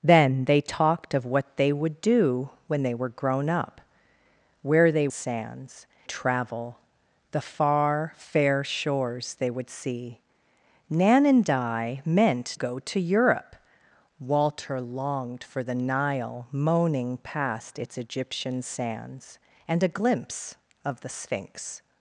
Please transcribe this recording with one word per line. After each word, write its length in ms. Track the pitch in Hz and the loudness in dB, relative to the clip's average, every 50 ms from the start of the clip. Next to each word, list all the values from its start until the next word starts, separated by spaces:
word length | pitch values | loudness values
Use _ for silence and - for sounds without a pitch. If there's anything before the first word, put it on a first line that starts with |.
| - | 8
Then 420 | 151 170 160 147 131 131 131 127 | 8 8 8 8 6 2 0 2
they 160 | - 147 147 | 4 4 4
talked 520 | - - - - 160 156 170 - - _ - | 4 0 0 2 2 2 2 0 -4 _ -4
of 120 | 139 120 | -2 -2
what 320 | 123 127 139 - _ _ | 0 -2 -2 -2 _ _
they 140 | - 139 143 | 0 2 2
would 300 | 147 143 156 160 151 156 | 2 0 -2 -4 -4 _
do 480 | - 214 240 240 190 135 123 127 135 139 - _ _ | 0 2 4 4 4 4 2 0 -4 -8 -12 _ _
when 160 | - 156 143 135 | -4 -2 -2 0
they 100 | 127 120 | -2 -2
were 160 | 117 127 123 | -2 -4 -6
grown 400 | 110 - - 135 131 135 143 151 | -6 -4 -2 0 0 0 0 0
up, 320 | 170 170 - - _ - _ _ _ _ _ _ _ _ _ _ _ _ _ _ _ _ | 0 -2 -2 -4 _ -20 _ _ _ _ _ _ _ _ _ _ _ _ _ _ _ _
where 300 | - 139 151 160 170 165 | -2 2 6 6 6 6
they 160 | 151 156 147 139 | 6 2 0 0
sands 760 | - - - 127 120 113 110 117 120 131 135 131 - - - _ _ _ _ | -2 -6 -6 -6 -4 -4 -6 -8 -10 -14 -16 -16 -18 -20 -20 _ _ _ _
travel, 720 | - - - - 127 127 123 123 - 113 117 117 120 117 _ _ _ _ _ _ _ _ _ _ _ | -14 -14 -4 -2 0 0 0 -2 -4 -6 -8 -8 -10 -14 _ _ _ _ _ _ _ _ _ _ _
the 100 | - 151 | -6 -6
far, 720 | - - - - 156 147 147 147 147 147 147 151 160 160 - | -6 -6 -2 0 2 2 4 4 2 2 2 0 -2 -6 -10
fair 460 | - - - - 160 143 139 139 139 139 | -18 -20 0 2 2 4 4 2 0 -2
shores 720 | - - - - 151 139 139 131 120 120 123 120 - - _ | -4 -6 -4 -2 -2 -2 0 -2 -4 -4 -8 -10 -12 -6 _
they 100 | 135 123 | -4 -4
would 200 | 120 127 123 - | -2 -4 -8 -10
see. 500 | - - - 139 123 120 123 120 120 _ _ _ _ _ _ _ _ _ _ _ _ _ _ _ | -14 -8 -6 -6 -6 -6 -8 -12 -14 _ _ _ _ _ _ _ _ _ _ _ _ _ _ _
Nan 360 | 151 165 185 208 240 269 285 | 0 2 4 6 6 6 6
and 200 | 285 269 247 202 | 6 6 4 4
Di 560 | - 143 131 123 117 113 113 117 117 131 135 - | 4 0 0 0 -2 -4 -4 -4 -6 -6 -6 -2
meant 540 | 160 165 190 226 202 127 123 123 - - | 0 4 4 4 4 2 0 -4 -10 -6
go 260 | - - 123 123 135 | -6 -6 -6 -6 -8
to 200 | _ - - 202 | _ -4 -4 -4
Europe. 560 | 175 165 190 214 247 233 131 107 - _ - _ _ _ _ _ _ _ _ _ _ _ _ _ | 0 2 2 4 4 4 2 0 -2 _ -20 _ _ _ _ _ _ _ _ _ _ _ _ _
Walter 600 | 135 123 143 147 147 151 147 - - - 139 127 | -4 0 2 2 2 0 -2 -6 -8 -6 -6 -6
longed 640 | 127 120 123 131 135 143 143 135 127 120 123 127 - | -6 -8 -8 -6 -4 -4 -4 -4 -6 -8 -10 -14 -16
for 200 | - - 135 123 | -8 -8 -6 -4
the 120 | 120 123 | -2 -2
Nile 720 | 123 127 131 131 135 143 143 139 131 117 113 120 123 123 - | -2 -2 0 0 0 0 0 -2 -2 -4 -6 -8 -12 -12 -8
moaning 680 | 139 139 147 156 170 170 170 165 151 127 123 123 127 123 _ | -4 -2 2 2 2 2 2 2 0 -2 -2 -4 -6 -8 _
past 560 | - - 156 139 127 110 113 - - _ - | -10 -6 -4 -2 -2 -4 -6 -8 -12 _ -10
its 180 | 120 - - | -10 -8 -8
Egyptian 640 | 131 120 - - 131 127 _ - - - 131 127 127 | -10 -10 -8 -6 -8 -6 _ -8 -8 -6 -6 -6 -6
sands, 800 | 123 - - - 123 117 110 113 117 123 131 131 - - - _ _ _ _ _ _ | -6 -8 -6 -6 -4 -4 -6 -8 -10 -12 -14 -16 -18 -20 -20 _ _ _ _ _ _
and 140 | - 165 170 | -2 0 2
a 60 | 190 | 2
glimpse 680 | 175 - - 208 247 226 127 110 - - - - - - _ _ _ _ _ _ | 0 0 0 0 0 0 0 -4 -10 -12 -12 -12 -14 -16 _ _ _ _ _ _
of 140 | 143 127 - | -8 -8 -8
the 100 | - 131 | -10 -12
sphinx. 720 | - - - - 127 98 92 - _ - - - - - _ _ _ _ | -12 -12 -6 -6 -6 -6 -6 -10 _ -16 -14 -14 -16 -18 _ _ _ _